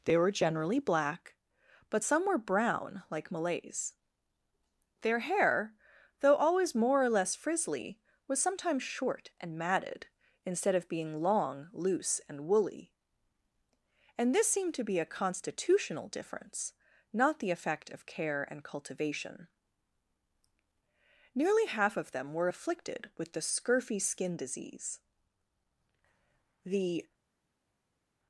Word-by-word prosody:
They 165 - +6
were 175 +4 +5
generally 165 - +2
black, 160 - -1 0.5
but 215 0 +1
some 300 - +4
were 385 -5 +3
brown 205 -2 0
like 160 +3 -6
Malays. 170 0 -3 1.1
Their 230 0 +2
hair, 245 - +3 0.5
though 285 0 +8
always 340 +2 +3
more 255 +4 +5
or 250 - +4
less 190 -4 +3
frizzly, 310 -9 -2 0.3
was 270 -2 +1
sometimes 355 -6 +1
short 260 - -4
and 165 -3 -9
matted, 190 - -1 0.4
instead 185 +1 +1
of 175 -1 0
being 160 -2 -5
long, 180 -6 +1
loose, 185 +3 0
and 145 -1 -11
woolly; 210 +4 +1 1.2
and 240 +2 +3
this 445 +1 +6
seemed 370 -7 +2
to 255 - -2
be 195 -6 0
a 160 - -1
constitutional 195 - 0
difference, - - -7 0.4
not 270 +7 +3
the 205 - -2
effect 160 -3 -3
of - - -16
care 150 -4 -3
and 145 - -11
cultivation. 145 +1 -6 1.9
Nearly 405 - +4
half 205 - +2
of 175 - -5
them 130 +3 -6
were 175 +2 +1
afflicted 340 - -4
with 165 0 -8
the 165 - -5
scurfy 245 +3 +1
skin 185 -2 0
disease. 130 -5 -7 1.6
The 185 -3 -2
200 Hz, 120 wpm, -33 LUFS, 165-275 Hz, 1.9 s, though